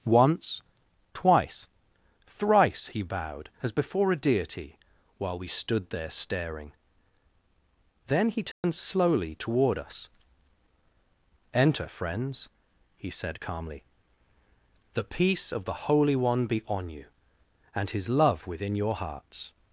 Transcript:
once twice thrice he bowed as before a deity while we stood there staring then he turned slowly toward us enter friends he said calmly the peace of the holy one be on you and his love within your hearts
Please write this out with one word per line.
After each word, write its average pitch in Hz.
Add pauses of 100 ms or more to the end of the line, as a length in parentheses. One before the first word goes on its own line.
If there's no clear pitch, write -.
once 127 (500)
twice - (580)
thrice 208
he 107
bowed 80 (120)
as 117
before 190
a 170
deity 90 (400)
while 90
we 90
stood 107
there 82
staring 80 (1400)
then 185
he 220
turned -
slowly 147
toward 117
us - (1400)
enter 127
friends 107 (500)
he 92
said 82
calmly 82 (1120)
the 110
peace -
of 104
the -
holy 147
one 123
be 113
on 92
you 73 (680)
and 101
his 98
love 127
within 101
your 107
hearts - (220)